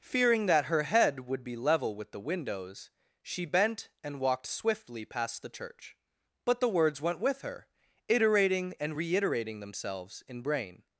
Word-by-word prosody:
Fearing 235 Hz, -4 st, +3 dB
that 155 Hz, -5 st, +5 dB
her 155 Hz, -2 st, +2 dB
head 150 Hz, -, +4 dB
would 130 Hz, 0 st, -5 dB
be 120 Hz, -2 st, -7 dB
level 135 Hz, -2 st, +2 dB
with 105 Hz, 0 st, -10 dB
the -, -, -9 dB
windows, 100 Hz, -, -6 dB, 0.3 s
she 175 Hz, -1 st, -5 dB
bent 200 Hz, +7 st, +1 dB
and 145 Hz, -2 st, -8 dB
walked 130 Hz, -1 st, 0 dB
swiftly 215 Hz, -, -2 dB
past 115 Hz, 0 st, -4 dB
the -, -, -10 dB
church; 485 Hz, 0 st, -13 dB, 0.5 s
but 245 Hz, 0 st, +2 dB
the 245 Hz, -, +5 dB
words 160 Hz, -8 st, +2 dB
went 170 Hz, +1 st, -1 dB
with 275 Hz, +4 st, 0 dB
her, -, -, -9 dB, 0.4 s
iterating 200 Hz, -5 st, +4 dB
and 150 Hz, +1 st, -3 dB
reiterating 160 Hz, -, 0 dB
themselves 100 Hz, -1 st, -8 dB
in 120 Hz, -2 st, -10 dB
brain. 125 Hz, -10 st, -3 dB
150 Hz, 165 wpm, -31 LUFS, 120-205 Hz, 0.5 s, that